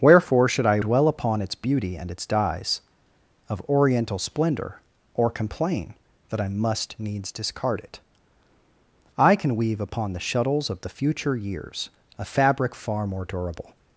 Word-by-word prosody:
Wherefore 140 Hz, -4 st, +9 dB
should 130 Hz, 0 st, +2 dB
I 105 Hz, -1 st, +5 dB
dwell 125 Hz, +8 st, +4 dB
upon 115 Hz, -9 st, 0 dB
its 95 Hz, -, -4 dB
beauty, 115 Hz, -8 st, -1 dB
and 90 Hz, +1 st, -9 dB
its 85 Hz, -, -7 dB
dyes 105 Hz, -2 st, 0 dB, 0.7 s
Of -, -, -4 dB
oriental 125 Hz, -8 st, +3 dB
splendor, 155 Hz, -, -2 dB, 0.3 s
or 115 Hz, -1 st, +3 dB
complain 110 Hz, -2 st, -3 dB, 0.3 s
That 110 Hz, -, -3 dB
I 100 Hz, -, -1 dB
must 110 Hz, +2 st, -2 dB
needs 105 Hz, -2 st, -6 dB
discard 110 Hz, -4 st, -3 dB
it? -, -, -17 dB, 1.2 s
I 200 Hz, +5 st, +8 dB
can 150 Hz, -, -1 dB
weave 110 Hz, -2 st, -1 dB
Upon 105 Hz, -2 st, -4 dB
the 90 Hz, -, -7 dB
shuttles 135 Hz, +4 st, 0 dB
of 95 Hz, -1 st, -6 dB
the 90 Hz, -, -8 dB
future 145 Hz, +3 st, -1 dB
years 100 Hz, -4 st, -6 dB, 0.3 s
A -, -, -6 dB
fabric 135 Hz, -3 st, +3 dB
far 105 Hz, -2 st, -4 dB
more 95 Hz, -1 st, -5 dB
durable. 90 Hz, -2 st, -7 dB
110 Hz, 155 wpm, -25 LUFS, 100-135 Hz, 1.2 s, Wherefore